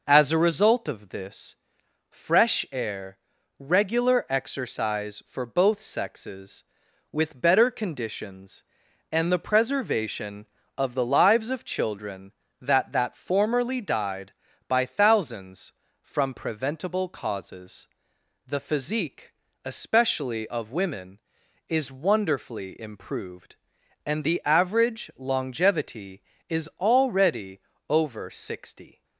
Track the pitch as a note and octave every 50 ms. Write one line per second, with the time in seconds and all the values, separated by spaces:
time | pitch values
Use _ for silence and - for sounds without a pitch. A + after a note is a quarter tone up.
0 | _ - C#3+ D3+ D3 C3 D#3+ D#3+ E3 E3+ D#3 C#3+ G3+ A3 A#3 A#3 _ - B2 G2+
1 | G#2 F#2 - G#2 F#2+ G2 - - - - - _ _ _ _ _ _ _ _ _
2 | _ _ _ - - - D#3+ F3+ A3+ A#3 - - - - - C3 A#2+ G#2+ G2+ G2
3 | F#2+ F#2+ F#2+ _ _ _ _ _ _ _ _ _ C#3 C3+ E3 G3 G#3 F#3 A3 A#3+
4 | A#3+ B3+ B3+ B3 - - C3+ C3+ - - - C#3 B2+ A#2+ - - A#2 G#2+ G#2+ G#2
5 | G#2 G#2+ G2+ - _ _ - C3+ B2 A#2+ _ F3 F#3 G3+ G#3+ - - - - -
6 | G2+ F#2+ _ - - G#2+ G2 F#2+ G2 G2 - - _ _ _ _ _ _ _ _
7 | _ _ - D3+ D#3+ - - B2+ - E3+ F3+ G#3 A#3 B3+ A#3+ - A3 F#3 D3 B2
8 | A#2 G#2+ - - - G2 F#2+ F#2+ G2 F#2+ - - _ _ _ _ _ _ _ _
9 | _ _ - D#3+ E3 F3 F3+ F3 - - G#3+ G#3+ A#3 A3 C#4 C#4 A3+ D3 C3+ A2+
10 | A2 G#2+ - - A2+ G#2 G2+ G#2 G#2+ _ _ _ _ _ _ - C3+ B2+ A#2+ B2+
11 | B2 A#2+ C3+ D3 E3+ F#3+ A3 A#3 A3 A3 C4 B3+ - - - - B2 A2 G#2 G2
12 | G#2 G#2 G2 F#2+ G2 G2 _ _ _ _ _ _ B2+ B2+ C#3 C3 - - B2+ C3
13 | B2 A#2+ _ - - - F3+ G3 G#3 A3 A#3 B3 B3 A#3+ C4 B3+ G#3 - B2+ A2
14 | G#2 G2 F#2+ F#2+ G2 - _ _ _ _ _ _ _ _ B2+ B2+ C3 - _ -
15 | G3+ G#3+ A3+ G#3+ D#3+ - A#2+ G2+ F#2+ F#2 F#2 - - - _ _ _ _ _ _
16 | _ - - D3 C#3 C3+ B2 - - B2+ A2 G#2 B2+ C#3 D#3+ - - F3 D#3 F#3
17 | F#3 F3+ - - - A2+ G2+ G2 - - G2 F#2 F#2 F#2 - - - _ _ _
18 | _ _ _ _ _ _ _ _ _ - C#3+ C#3 - - D#3 C#3+ B2+ - G#3+ A#3
19 | F3+ - _ - - - _ _ _ _ _ _ _ C3 - - - - - A3+
20 | A#3+ - - - D3 B2+ A#2 A2+ A2 - - A#2+ A2 G#2+ A#2+ E3 G3 F3+ B2+ F#2+
21 | F#2 F#2 F#2+ _ _ _ _ _ _ _ _ _ _ _ E3 D#3+ D3 C3+ C3+ C3
22 | C#3+ F#3+ G#3 G#3+ G#3 D#3+ D3 B2+ - - A#2+ G#2+ G2 F#2+ F2+ - A2 G#2+ G#2+ -
23 | - - C#3+ A#2+ G2+ F2+ F2+ F2+ - _ - _ _ _ _ _ _ _ _ _
24 | _ C#3+ D3+ D#3 C#3+ D#3 E3+ - - D3 D3+ E3+ F#3 F3+ G3+ A3+ A#3 A#3+ A3+ -
25 | - - _ - C3 C3 C3+ C3 C3 C3 B2 C#3+ F3 G3 F#3+ E3 - - - A2+
26 | G2 G2 F#2+ - _ _ _ _ _ _ E3 E3 D3+ - _ _ F3+ G#3+ A#3+ C4
27 | C4+ B3+ F#3 F#3+ G3 F3 B2 A2+ G2 F#2+ F#2+ _ _ _ _ _ _ _ D3 D#3+
28 | D#3+ C#3+ A2+ A2 F#2+ F#2 - - - - A#2 - - - - - F2 - - _
29 | _ _ _